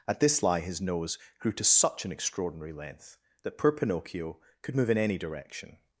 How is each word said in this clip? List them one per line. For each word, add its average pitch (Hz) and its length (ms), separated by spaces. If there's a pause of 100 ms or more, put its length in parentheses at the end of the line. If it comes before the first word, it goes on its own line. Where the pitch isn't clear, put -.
At 104 120
this 147 220
lie 87 180
his 85 220
nose 87 360 (220)
grew 113 140
to - 100
such - 420
an 95 60
extraordinary 80 640
length 73 440 (260)
that - 140
poor 151 140
Pinocchio 87 680 (220)
could 127 140
move 127 140
in 110 80
any 107 200
direction. 78 600 (240)